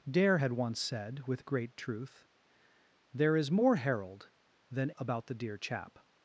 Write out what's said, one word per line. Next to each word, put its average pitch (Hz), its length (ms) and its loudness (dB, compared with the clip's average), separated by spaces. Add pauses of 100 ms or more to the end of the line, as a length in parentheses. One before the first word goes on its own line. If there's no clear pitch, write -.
Dare 185 300 4
had 135 160 2
once 117 260 -2
said 123 480 -6
with 127 180 -4
great 120 300 -4
truth, - 500 -10 (880)
"There 151 220 4
is 147 160 2
more 233 240 6
herald 107 540 -2 (420)
than 135 280 -2
about 117 280 -4
the 123 80 -8
dear 107 220 -6
chap." 95 420 -8 (260)